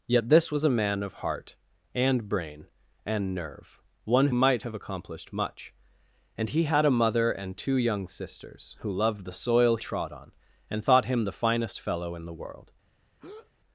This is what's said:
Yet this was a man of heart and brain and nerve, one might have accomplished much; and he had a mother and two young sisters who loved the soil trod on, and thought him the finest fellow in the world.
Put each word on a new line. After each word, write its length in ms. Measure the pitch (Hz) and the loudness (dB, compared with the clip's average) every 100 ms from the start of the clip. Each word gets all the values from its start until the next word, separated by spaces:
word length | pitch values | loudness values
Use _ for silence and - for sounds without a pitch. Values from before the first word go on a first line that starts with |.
| - | 2
Yet 220 | 120 117 | 2 6
this 220 | 160 - | 6 6
was 120 | 147 | 0
a 60 | 147 | 2
man 340 | 120 104 101 | 2 2 0
of 120 | 101 | -4
heart 400 | - 85 76 - - _ _ _ | -4 -4 -4 -8 -20 _ _ _
and 360 | 127 131 127 104 | -2 2 0 0
brain 360 | 101 80 76 82 _ _ _ | -4 -4 -10 -18 _ _ _
and 300 | - 107 95 | -4 -2 -2
nerve, 440 | 92 78 - - - _ _ | -4 -6 -10 -20 -20 _ _
one 260 | - 123 143 | 0 2 4
might 300 | 123 131 123 | 4 2 2
have 140 | 117 | -4
accomplished 580 | 107 - 92 - 82 - | -8 -6 -8 -6 -12 -8
much; 400 | 101 101 - - _ _ _ _ _ _ - | -4 -4 -6 -20 _ _ _ _ _ _ -6
and 140 | 107 | -2
he 120 | 147 | 0
had 220 | 151 151 | 2 4
a 60 | 151 | 4
mother 400 | 120 113 113 117 | 4 4 2 0
and 260 | 92 95 92 | -2 -6 -6
two 180 | - | 0
young 320 | 131 117 104 90 | 2 2 0 -4
sisters 680 | - 92 - - - - - | -8 -10 -10 -16 -16 -18 -8
who 100 | 107 | -4
loved 340 | 95 110 104 | 0 0 0
the 80 | 92 | -8
soil 440 | 90 - 120 120 113 | -6 2 4 4 2
trod 340 | - 98 80 | -2 -4 -4
on, 200 | 71 76 _ _ _ _ | -8 -16 _ _ _ _
and 140 | 107 | -2
thought 220 | 120 127 110 | 4 4 4
him 180 | 127 | 0
the 80 | 101 | 0
finest 480 | - 113 117 113 - | 0 0 2 -2 -4
fellow 340 | - 87 87 | -4 -2 -4
in 120 | 85 82 | -6 -8
the 80 | |
world. 380 | 85 - - - _ _ _ _ _ - 427 _ _ _ | -10 -10 -12 -20 _ _ _ _ _ -18 -18 _ _ _